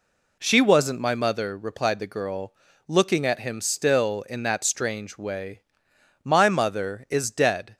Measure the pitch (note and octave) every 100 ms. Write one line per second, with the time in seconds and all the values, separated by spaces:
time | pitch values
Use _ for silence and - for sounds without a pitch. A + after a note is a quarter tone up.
0 | _ _ _ _ - A3+ A#3+ D#3+ C#3 B2
1 | A#2+ A#2+ A#2 A2 G#2 G2 G#2+ - A#2 G#2
2 | G#2 A2 G2 F#2+ F#2+ _ _ _ - E3
3 | F#3+ E3 C3+ A#2 A#2+ A2+ - - C#3+ C3+
4 | A2 G#2 - A#2+ A#2 A2 - - A#2 G#2+
5 | G#2 - G#2 G2 F#2+ G2 _ _ _ _
6 | _ _ C#3 D#3+ G#3 F3 A2 G#2 G2 G2+
7 | B2+ C#3+ A#2+ - C3 F#2 -